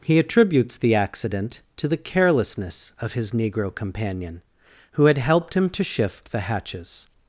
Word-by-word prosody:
He 160 0 +5
attributes 155 - +4
the 120 -2 +3
accident 100 +2 -2 0.2
to 155 - -2
the 165 +2 0
carelessness 160 - +1
of 115 - -6
his 115 -4 -4
negro 110 -4 -2
companion, 95 -4 -7 0.5
who 145 - +4
had 150 -1 +7
helped 165 +7 +2
him 185 0 +3
to 195 - -1
shift 110 - -3
the - - -3
hatches. 85 -2 -6
120 Hz, 155 wpm, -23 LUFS, 100-160 Hz, 0.5 s, had